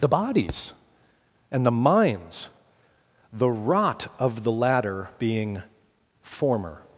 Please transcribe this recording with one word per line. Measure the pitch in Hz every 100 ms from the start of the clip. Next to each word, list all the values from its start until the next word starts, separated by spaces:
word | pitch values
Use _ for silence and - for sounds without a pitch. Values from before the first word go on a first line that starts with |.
The | 139
bodies | 151 233 220 87 - - - _ _ _ _ _ _ _
and | 135 123
the |
minds; | 117 131 202 196 101 82 - - _ _ _ _ _ _ _ _
the | 110 127
rot | 113 110 190 202 110 - -
of | 131 113
the | 110
latter | 113 123 127 107 95 92 -
being | 117 110 107 98 - _ _ _ _ _
former. | - - 143 117 87 78 -